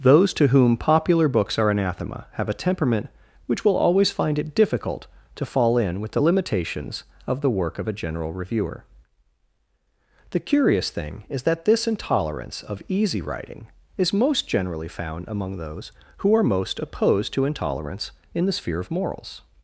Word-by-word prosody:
Those 150 Hz, +9 st, +7 dB
to 145 Hz, -, +5 dB
whom 125 Hz, -3 st, +6 dB
popular 160 Hz, +3 st, +4 dB
books 110 Hz, -7 st, +1 dB
are 110 Hz, -1 st, +4 dB
anathema 95 Hz, -4 st, -2 dB
have -, -, -4 dB
a -, -, -1 dB
temperament 150 Hz, -, 0 dB, 0.4 s
which -, -, 0 dB
will 205 Hz, -, +6 dB
always 195 Hz, +2 st, +4 dB
find 150 Hz, -6 st, -1 dB
it 150 Hz, 0 st, -4 dB
difficult 195 Hz, -, +1 dB, 0.3 s
to -, -, -3 dB
fall 120 Hz, -3 st, +2 dB
in 100 Hz, -5 st, 0 dB
with 110 Hz, +1 st, -7 dB
the -, -, +1 dB
limitations 165 Hz, -, 0 dB, 0.2 s
of 130 Hz, +3 st, -2 dB
the 140 Hz, -, +3 dB
work 95 Hz, -7 st, -2 dB
of -, -, -4 dB
a 105 Hz, -2 st, -4 dB
general 80 Hz, -3 st, -5 dB
reviewer. 95 Hz, +5 st, -4 dB, 1.4 s
The 175 Hz, -, 0 dB
curious 270 Hz, -, +3 dB
thing 85 Hz, +7 st, -8 dB
is 135 Hz, -3 st, -5 dB
that 165 Hz, +3 st, 0 dB
this 225 Hz, +2 st, +4 dB
intolerance 80 Hz, -, -2 dB
of 105 Hz, -1 st, -8 dB
easy 195 Hz, +2 st, 0 dB
writing -, -, -9 dB, 0.3 s
is 185 Hz, 0 st, +2 dB
most 255 Hz, +6 st, +2 dB
generally 85 Hz, -4 st, -2 dB
found 85 Hz, 0 st, -8 dB
among 95 Hz, -3 st, -5 dB
those 80 Hz, -2 st, -10 dB, 0.3 s
who 200 Hz, +2 st, +4 dB
are 225 Hz, -1 st, +5 dB
most 95 Hz, -, 0 dB
opposed 105 Hz, +4 st, 0 dB
to 135 Hz, -, +2 dB
intolerance 100 Hz, -, -4 dB, 0.2 s
in 170 Hz, +2 st, +1 dB
the 195 Hz, -, +1 dB
sphere 85 Hz, -, -3 dB
of 90 Hz, -, -9 dB
morals. -, -, -5 dB
120 Hz, 170 wpm, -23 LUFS, -, 1.4 s, Those